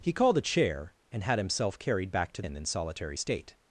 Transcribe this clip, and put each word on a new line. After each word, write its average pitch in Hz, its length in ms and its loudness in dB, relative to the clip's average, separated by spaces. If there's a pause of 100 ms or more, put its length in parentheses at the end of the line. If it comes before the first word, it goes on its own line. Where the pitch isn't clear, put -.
He 175 120 0
called 240 240 6
a 143 40 6
chair 82 540 0 (160)
and 110 120 -4
had 120 140 2
himself 101 400 -2
carried 95 340 -2
back 90 220 0
to - 80 -10
inn 76 160 -6
in 76 80 -8
solitary 80 520 -6
state. - 420 -6 (140)